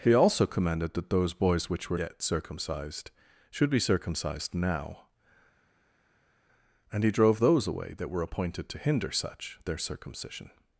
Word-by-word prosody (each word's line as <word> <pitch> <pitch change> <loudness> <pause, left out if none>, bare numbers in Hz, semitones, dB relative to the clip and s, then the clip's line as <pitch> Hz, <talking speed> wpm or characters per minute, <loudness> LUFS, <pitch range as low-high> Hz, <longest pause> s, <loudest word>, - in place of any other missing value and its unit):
He 120 0 +8
also 205 +12 +7
commanded 85 -4 -1
that 85 +2 -5
those 90 -2 +2
boys 90 -2 +2
which 90 0 -4
were 85 - 0
yet 85 -1 -6
circumcised 75 -1 -4 0.4
should 145 - +2
be 130 -4 +3
circumcised 90 -5 -1
now; 90 -1 -3 1.8
and 105 0 -2
he 110 - +5
drove 110 +1 +6
those 125 +4 +5
away - - -6
that - - -6
were 90 -2 -2
appointed 90 +1 -5
to - - -8
hinder 145 -8 0
such - - -3
their - - -4
circumcision. - - -7
90 Hz, 150 wpm, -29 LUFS, 85-110 Hz, 1.8 s, He